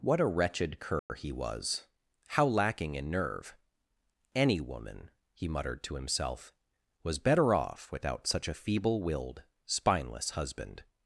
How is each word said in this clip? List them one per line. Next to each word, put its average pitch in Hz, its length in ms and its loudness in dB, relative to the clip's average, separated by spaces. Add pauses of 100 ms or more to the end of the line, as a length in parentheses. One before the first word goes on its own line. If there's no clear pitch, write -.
What 160 160 2
a 175 60 4
wretched 87 540 2
cur - 340 -4
he - 180 -8
was! 58 540 -4 (440)
How - 140 4
lacking 104 520 2
in 69 160 -4
nerve! 64 440 -4 (800)
Any 127 260 4
woman, 57 520 -10 (220)
he - 160 -4
muttered 67 340 -2
to - 120 -6
himself, 65 580 -4 (500)
was 80 160 -2
better 139 340 6
off 64 380 0
without 67 340 -4
such - 220 0
a 80 60 -2
feeble 107 500 0
willed, 73 440 -4 (200)
spineless 65 680 0
husband! 55 520 -8 (220)